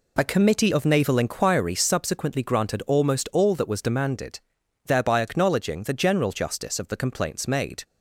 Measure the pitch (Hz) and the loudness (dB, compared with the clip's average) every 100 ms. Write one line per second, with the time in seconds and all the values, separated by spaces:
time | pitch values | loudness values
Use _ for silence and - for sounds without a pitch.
0 | _ - 139 185 208 220 214 147 151 151 | _ -2 0 4 4 4 2 2 4 4
1 | 143 123 117 - 196 170 87 92 - 180 | 4 2 0 0 2 2 0 -2 0 0
2 | - 185 151 135 123 120 107 104 - 143 | -2 -4 -2 -4 0 0 0 -4 0 2
3 | 143 135 - 165 202 175 - 104 - 123 | 2 0 0 2 2 2 -2 -2 -2 -2
4 | 139 127 - - _ _ _ _ - 131 | -2 -4 -8 -14 _ _ _ _ 0 2
5 | 120 117 113 - 190 139 - 80 107 135 | 4 2 0 0 2 2 -2 -6 -6 0
6 | 180 196 110 - 78 - - - - - | 0 2 0 -2 -4 -4 -6 -6 -6 -4
7 | 127 - 82 - - 135 82 - - _ | -4 -2 -6 -4 -4 -2 -4 -10 -16 _